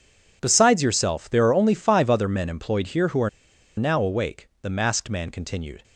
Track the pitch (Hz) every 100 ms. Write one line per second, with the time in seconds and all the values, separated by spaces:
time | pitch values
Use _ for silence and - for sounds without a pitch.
0 | _ _ _ _ 131 - 233 208 135 -
1 | 98 80 - 120 117 156 220 208 - 202
2 | 123 117 101 98 85 82 - 104 92 165
3 | 180 139 110 _ _ _ _ - 135 156
4 | 98 104 87 - _ _ 98 95 113 110
5 | - 98 85 92 87 92 78 60 _